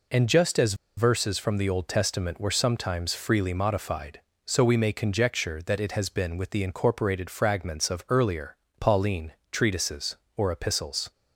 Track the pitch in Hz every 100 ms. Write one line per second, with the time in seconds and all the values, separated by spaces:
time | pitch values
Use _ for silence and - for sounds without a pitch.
0 | _ 127 120 160 175 - 117 98 _ -
1 | 117 120 110 95 - 101 98 92 87 110
2 | 98 - 87 85 101 - 127 117 - 87
3 | 85 - - 110 92 90 104 101 - 76
4 | 73 - _ _ - - 120 120 110 -
5 | 107 98 123 - 90 80 87 104 104 -
6 | 95 - 87 85 95 104 95 - 123 -
7 | 107 92 92 - 110 101 90 78 - 90
8 | - 127 117 82 71 - _ _ - 101
9 | 104 90 80 - _ - 117 92 - 73
10 | - - _ - 98 85 - - 76 -
11 | - _ _